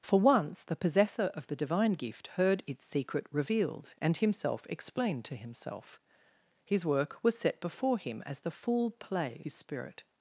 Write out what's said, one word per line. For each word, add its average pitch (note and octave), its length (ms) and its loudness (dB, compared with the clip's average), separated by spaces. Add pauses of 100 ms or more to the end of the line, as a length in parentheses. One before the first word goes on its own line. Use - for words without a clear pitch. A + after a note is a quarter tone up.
For - 180 4
once, F#3+ 440 4
the - 120 -4
possessor F#3+ 600 2
of D#3 120 -10
the D3 80 -4
divine F3 380 2
gift A#2+ 340 -6
heard F#3+ 380 2
its C3+ 200 -6
secret - 460 -2
revealed D3+ 680 0
and E3 160 2
himself - 520 0
explained E3 560 -4
to - 100 -8
himself; A2+ 640 -10 (680)
his G3 200 0
work C#3+ 380 0
was A3+ 140 4
set - 240 0
before B3+ 360 -2
him A#2 280 -6
as C#3+ 140 -8
the E3 120 -6
full A#3+ 400 -2
play D#3 540 -4
his D3+ 140 -8
spirit. - 500 -10 (160)